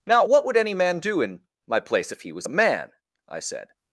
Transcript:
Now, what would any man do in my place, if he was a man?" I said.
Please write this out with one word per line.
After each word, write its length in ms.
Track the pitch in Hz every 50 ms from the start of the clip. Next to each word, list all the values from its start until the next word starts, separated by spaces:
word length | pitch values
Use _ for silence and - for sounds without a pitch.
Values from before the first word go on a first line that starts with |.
| _
Now, 200 | - 226 240
what 240 | 196 208 262 294 277
would 120 | 254 233
any 180 | 226 220 214 202
man 240 | 185 180 180 180 170
do 220 | 156 208 214 165
in 200 | 117 98 92 87 _ _ _ _ _
my 120 | - 117 107
place, 320 | - - 113 95 90 -
if 100 | - -
he 120 | - 90 78
was 140 | 180 -
a 100 | - 135
man?" 380 | 185 226 196 131 85 65 - _ _ _ _ _ _ _ _
I 120 | 76 82
said. 280 | - - - 57 50 _ _ _ _ _